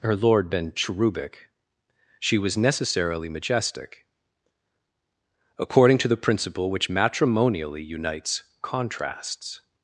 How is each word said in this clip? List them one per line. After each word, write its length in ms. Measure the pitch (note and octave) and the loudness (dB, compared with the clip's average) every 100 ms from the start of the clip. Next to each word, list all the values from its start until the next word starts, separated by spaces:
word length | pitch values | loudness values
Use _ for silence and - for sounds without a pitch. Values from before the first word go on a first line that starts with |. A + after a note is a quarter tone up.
Her 140 | A2+ | 0
lord 340 | G2+ A2+ A2 F2 | 4 6 6 4
been 240 | F2+ E2 | -2 -4
cherubic, 760 | - - F#2 A2+ E2 C#2+ - - _ _ _ _ _ _ _ | -6 -6 0 0 0 -10 -14 -20 _ _ _ _ _ _ _
she 200 | - A2 | -2 0
was 180 | G2 G#2 | 0 2
necessarily 720 | B2 D3 A#2+ G2 E2+ E2 E2 | 2 0 -2 -2 -2 -4 -6
majestic, 760 | D#2 - A#2+ - - - - _ _ _ _ _ _ _ _ _ _ _ _ _ _ _ - | -8 -2 -2 -2 -8 -16 -20 _ _ _ _ _ _ _ _ _ _ _ _ _ _ _ -10
according 400 | - - B2 C3 | 2 6 8 6
to 80 | B2 | 2
the 100 | A#2 | 0
principle 540 | - G#2 F#2+ F#2 F#2 | 2 0 -2 -4 -4
which 180 | F#2+ - | -2 -2
matrimonially 960 | F#2 A2+ - C#3+ A2 B2 F#2 D2+ D2+ | 0 0 2 2 4 2 0 -6 -10
unites 600 | D#2 D#2+ D#2+ D#2 - - _ _ | -10 -6 -6 -6 -8 -8 _ _
contrasts. 1000 | - C3 A#2+ - C#2+ - - - - - _ _ | -8 -6 -6 -6 -8 -8 -12 -12 -14 -16 _ _